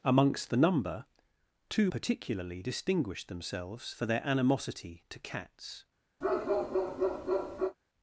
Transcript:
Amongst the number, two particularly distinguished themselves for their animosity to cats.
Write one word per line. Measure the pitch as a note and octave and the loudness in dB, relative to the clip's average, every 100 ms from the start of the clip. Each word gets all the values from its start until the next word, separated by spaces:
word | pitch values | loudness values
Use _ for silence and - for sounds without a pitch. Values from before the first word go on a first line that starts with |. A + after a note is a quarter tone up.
Amongst | C#3+ C3 C#3 - - | 6 6 6 2 0
the | A#2+ | 4
number, | E3 E3+ F2 F2 - _ _ _ _ _ _ | 6 4 0 -6 -10 _ _ _ _ _ _
two | - G3 | 2 2
particularly | A#2 - A#3 - G2+ F2+ F2+ | 2 -2 -2 -2 -4 -4 -6
distinguished | G2 - - F#3 G#2+ E2+ - | -6 -4 0 0 0 -4 -8
themselves | F2+ - F#2+ F2+ A#2 - | -8 -6 -6 -6 -10 -12
for | - A2 | -6 0
their | A2+ C#3+ | 0 2
animosity | C3+ B2+ C3+ - - F#2 E2+ _ | 4 4 2 0 -8 -12 -16 _
to | - | -16
cats. | - F2 F2+ _ - - - _ _ _ F#4 - - G3+ - F#3 F#3 - F#3 - F#3 F#3 - - F#4+ - _ _ | -8 -10 -10 _ -16 -16 -20 _ _ _ -2 -2 0 0 2 0 -2 0 -2 -2 -2 -2 -2 -4 -4 -4 _ _